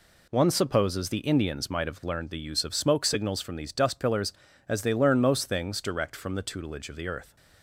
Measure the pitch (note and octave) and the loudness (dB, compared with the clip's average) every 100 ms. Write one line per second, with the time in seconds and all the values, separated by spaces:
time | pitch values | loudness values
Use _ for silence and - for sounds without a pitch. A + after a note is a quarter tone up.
0 | _ _ _ A#2 E3 - E3+ A2+ G2 F#2 | _ _ _ 2 4 4 4 4 4 0
1 | F2+ G#2+ - D3+ F#2+ C#2+ - E2+ D#2+ D#2+ | -4 -4 2 2 2 -2 -4 -2 -2 -4
2 | F2+ E2 D#2+ E2 D2+ D#2 D#2+ - C#3+ D3+ | -4 -4 -4 -8 -6 -4 -4 -2 2 2
3 | - G#2 G#2 F#2+ - E2 D#2 - C3+ - | 2 0 -2 -4 -6 -8 -6 0 0 2
4 | B2 G#2+ G2+ _ - _ - A2 A2+ A2+ | 0 0 -2 _ -20 _ -6 -2 0 4
5 | C#3 B2+ B2+ C3+ - F2+ F2 G2+ G2+ E2+ | 6 6 4 2 0 -2 -2 -4 -4 -4
6 | D#2+ - F#2+ F#2+ F#2+ F#2+ D#2+ D2+ C#2+ D2+ | -4 -6 -6 -4 -4 -8 -8 -10 -10 -8
7 | F2 D#2 - _ _ _ | -6 -6 -10 _ _ _